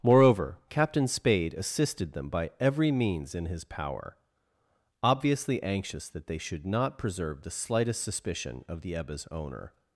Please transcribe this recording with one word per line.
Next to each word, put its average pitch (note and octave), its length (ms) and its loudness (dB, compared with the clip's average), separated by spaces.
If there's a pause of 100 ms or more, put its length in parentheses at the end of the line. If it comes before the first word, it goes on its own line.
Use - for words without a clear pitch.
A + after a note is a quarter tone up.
Moreover, A#2+ 540 8 (120)
Captain D3+ 380 2
Spade F#2 460 2
assisted F#2+ 600 -2
them C#2+ 160 -6
by E2 300 -4
every D3 320 2
means G2 440 0
in E2+ 100 -4
his E2+ 180 -6
power, C#2+ 540 -8 (880)
obviously C#3 580 2
anxious F#2+ 480 -4
that - 180 -12
they D#2+ 120 -4
should D#2 260 -8
not B2 320 -2
preserve E2 460 -4
the E2+ 80 -10
slightest A#2 500 -2
suspicion B1+ 680 -6
of E2 140 -8
the F2+ 140 -6
Ebba's D2 360 -8
owner. C#2 420 -8 (220)